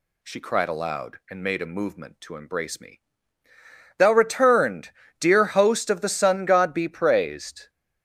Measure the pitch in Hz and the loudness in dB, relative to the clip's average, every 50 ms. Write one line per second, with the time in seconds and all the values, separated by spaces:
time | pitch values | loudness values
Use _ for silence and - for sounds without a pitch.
0 | _ _ _ _ _ - - 117 - - 117 101 87 85 80 78 82 82 76 71 | _ _ _ _ _ -16 -16 -16 -8 -2 0 0 0 0 -4 -6 -4 -6 -6 -8
1 | 64 - - - _ _ 95 92 90 98 95 90 87 82 85 98 104 98 85 87 | -10 -12 -16 -20 _ _ -14 -8 -6 -4 -4 -4 -6 -8 -8 -8 -8 -8 -8 -12
2 | 76 64 _ _ - - 82 76 76 73 92 85 82 73 - - - 50 50 _ | -20 -20 _ _ -18 -16 -16 -16 -12 -8 -6 -6 -6 -6 -12 -16 -16 -20 -20 _
3 | _ _ _ _ _ _ _ _ _ _ _ _ _ - - - _ _ _ _ | _ _ _ _ _ _ _ _ _ _ _ _ _ -20 -20 -20 _ _ _ _
4 | 185 208 226 226 220 220 - - 262 254 240 214 151 113 95 82 - - _ _ | 4 6 6 4 2 2 0 2 4 4 4 4 2 -2 -4 -10 -16 -20 _ _
5 | _ _ _ _ - 165 190 214 214 190 - 196 202 214 226 220 - - 208 175 | _ _ _ _ 0 2 4 4 2 2 2 2 4 4 2 -2 -2 -4 -4 -4
6 | 202 196 - - 202 190 185 190 190 180 190 180 185 170 139 170 165 165 - - | -4 -6 -2 2 2 2 2 0 2 2 2 2 2 0 -2 -6 -6 -6 -6 -2
7 | 170 156 123 101 87 73 76 73 - - - - - _ _ _ _ _ _ _ | 0 2 2 2 0 -2 -8 -12 -16 -16 -18 -20 -20 _ _ _ _ _ _ _